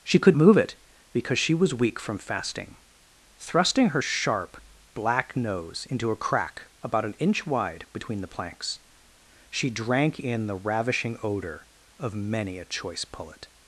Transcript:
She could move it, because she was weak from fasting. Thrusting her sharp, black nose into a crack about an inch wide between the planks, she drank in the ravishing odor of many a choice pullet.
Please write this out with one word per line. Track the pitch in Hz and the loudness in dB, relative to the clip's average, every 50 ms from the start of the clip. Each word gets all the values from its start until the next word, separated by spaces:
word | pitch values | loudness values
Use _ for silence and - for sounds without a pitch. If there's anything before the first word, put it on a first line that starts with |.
| _ | _
She | - - 180 | 4 4 8
could | - 202 156 | 8 8 8
move | 147 156 196 214 | 10 10 10 10
it, | 151 92 - - - - - - - - _ - | 8 6 2 -4 -18 -20 -20 -20 -20 -20 _ -4
because | 120 - - 131 - | -4 -2 0 -2 0
she | - - 160 | 2 0 2
was | 165 190 185 135 | 2 2 2 4
weak | 117 123 110 - - | 2 2 2 2 -2
from | - - 107 92 | -6 -6 -6 -8
fasting. | - - 107 95 - - - - 95 95 - - - - _ - - _ _ - - - - - | -6 -6 -6 -6 -6 -6 -8 -8 -10 -12 -16 -20 -20 -20 _ -20 -20 _ _ -20 -20 -20 -20 -18
Thrusting | - - - 165 185 - - 269 254 196 | -14 0 2 2 2 4 4 4 4 4
her | 135 147 | 4 0
sharp, | - - - - - 139 113 98 87 - - - - - - - - - _ | 0 0 -2 0 0 0 0 0 -2 -6 -12 -20 -20 -20 -20 -20 -20 -14 _
black | 117 107 113 120 127 127 - - | -4 0 2 2 2 0 0 -4
nose | 135 117 110 98 90 82 82 - - - - | -4 -2 -2 -4 -4 -6 -8 -10 -12 -8 -6
into | 135 113 117 113 | -4 -2 0 -2
a | 110 | -2
crack | - - - 143 117 87 - - - - - _ _ | -2 -2 0 0 0 -2 -4 -8 -14 -20 -20 _ _
about | - 120 113 110 107 | -6 -2 -2 -2 -2
an | 107 101 - | -2 -4 -2
inch | 151 190 208 - - | 0 0 0 0 -2
wide | 156 139 120 101 87 82 85 - _ | -2 -2 -2 -2 -2 -6 -10 -16 _
between | - 110 - - 113 101 | -12 -12 -8 -6 -6 -6
the | 95 | -6
planks, | - - - 92 85 - - - - - - - - - - - - _ _ - - - - - - | -8 -8 -10 -10 -10 -10 -10 -10 -10 -10 -10 -14 -20 -20 -20 -20 -20 _ _ -20 -20 -20 -20 -20 -10
she | - - - 135 | -6 -4 -2 -2
drank | 110 113 110 113 123 131 147 156 147 - | -2 -4 -2 0 2 2 2 2 0 -2
in | 135 127 120 113 110 | -6 -4 -4 -2 -4
the | 104 101 | -4 -6
ravishing | 92 95 107 107 113 117 123 120 - - 117 113 - | -4 -2 -2 0 0 0 0 -2 -2 -4 -6 -6 -4
odor | - 107 101 98 90 87 78 76 - - _ - - - - - | -4 -4 -4 -4 -6 -8 -12 -12 -18 -20 _ -20 -20 -20 -14 -8
of | 143 117 104 | -8 -6 -6
many | 104 101 104 110 110 107 95 90 90 | -6 -4 -4 -4 -4 -4 -6 -8 -10
a | 85 | -10
choice | - - - - 90 82 - - | -8 -8 -8 -6 -8 -8 -8 -10
pullet. | - - - 87 78 - - - - - - - | -10 -10 -14 -14 -14 -14 -18 -20 -20 -20 -20 -20